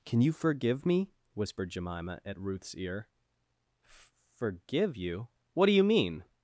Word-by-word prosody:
"Can 120 -1 +3
you 140 +6 +6
forgive 140 -5 0
me?" 180 +2 +2 0.2
whispered 95 -3 -4
Jemima 90 0 -7
at 100 -2 -9
Ruth's 95 -1 -7
ear. 95 +5 -7 0.8
"Forgive 115 - -4
you! 90 +6 -6 0.3
What 190 +4 +6
do 205 - +7
you 195 -1 +8
mean? 90 - +3
105 Hz, 140 wpm, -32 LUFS, -, 0.8 s, you